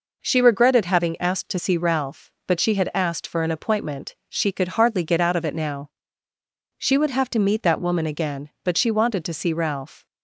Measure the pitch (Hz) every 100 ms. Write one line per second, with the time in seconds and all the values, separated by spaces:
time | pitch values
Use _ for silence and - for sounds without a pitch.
0 | _ _ - 254 247 214 247 247 175 180
1 | 170 165 175 185 - 180 - 170 170 160
2 | 139 - - _ - 175 - 196 185 -
3 | 180 170 - 165 160 160 - 214 165 139
4 | - - _ - 202 - 175 - 233 208
5 | 160 165 175 180 151 160 156 143 143 _
6 | _ _ _ _ _ _ _ _ - 277
7 | 302 247 254 226 196 220 180 127 175 180
8 | 156 151 156 139 147 _ - 170 226 214
9 | 233 196 165 160 175 160 160 143 135 -
10 | _ _